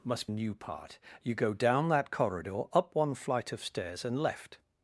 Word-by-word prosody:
"Must 120 -2 -2
a - - -7
new 105 -1 -3
part. - - -11 0.2
You 120 - -2
go 110 -1 +2
down 125 +9 +4
that 145 -3 +4
corridor, 95 +1 -1
up 175 0 +4
one 155 -2 +3
flight 125 - -2
of - - -7
stairs 90 +1 -5
and 125 +1 -2
left. 155 - -2
120 Hz, 200 wpm, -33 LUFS, 105-145 Hz, 0.2 s, down